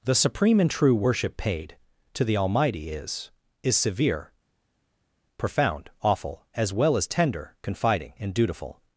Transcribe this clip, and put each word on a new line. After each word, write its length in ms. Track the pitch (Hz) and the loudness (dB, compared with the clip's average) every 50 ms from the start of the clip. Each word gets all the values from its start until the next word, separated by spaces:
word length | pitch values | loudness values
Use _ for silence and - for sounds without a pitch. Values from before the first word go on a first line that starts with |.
| _ | _
The 120 | 131 131 | 0 0
supreme 440 | - - 143 - - 202 220 226 208 | 2 2 0 0 2 2 4 4 4
and 100 | 180 160 | 4 2
true 260 | - - 156 135 123 | 2 4 4 4 4
worship 420 | 107 101 127 117 - - 92 - | 4 2 0 0 0 -4 -4 -6
paid 400 | - - 110 90 78 80 - - _ _ _ _ _ _ _ _ | -4 -4 -4 -4 -4 -6 -12 -16 _ _ _ _ _ _ _ _
to 100 | - 131 | -2 0
the 100 | 110 107 | 0 2
Almighty 540 | 101 98 95 101 127 151 139 104 80 78 78 | 0 2 2 2 2 0 0 -2 -4 -8 -8
is 400 | 78 76 - - - - - - _ _ _ _ _ _ | -8 -8 -8 -8 -10 -10 -10 -16 _ _ _ _ _ _
is 160 | - 131 120 | -2 0 0
severe, 560 | - - 117 92 101 151 131 82 73 - - _ _ _ _ _ _ _ _ _ _ _ _ _ _ _ _ _ _ _ _ _ | 2 0 -2 -2 0 0 0 0 -2 -8 -16 _ _ _ _ _ _ _ _ _ _ _ _ _ _ _ _ _ _ _ _ _
profound, 520 | - - 104 - - 143 101 78 71 - - _ _ | -6 -6 -2 0 0 0 0 -2 -4 -12 -18 _ _
awful, 440 | - 107 98 - - 85 - - _ _ _ | 0 0 0 0 -2 -10 -10 -12 _ _ _
as 180 | 117 110 95 | -4 -4 -2
well 240 | 95 101 135 160 139 | 0 0 2 2 2
as 120 | 104 87 | 0 -2
tender, 500 | - - - 170 147 98 78 76 - _ _ | -2 0 0 0 0 0 -6 -10 -14 _ _
confiding, 520 | - - 98 - - 113 107 87 71 - - - | -8 -8 -6 0 0 0 0 0 -2 -10 -12 -8
and 140 | 104 101 92 | -8 -4 0
dutiful. 480 | 113 117 90 82 - 69 65 69 _ _ _ _ | 0 0 0 0 -6 -10 -14 -14 _ _ _ _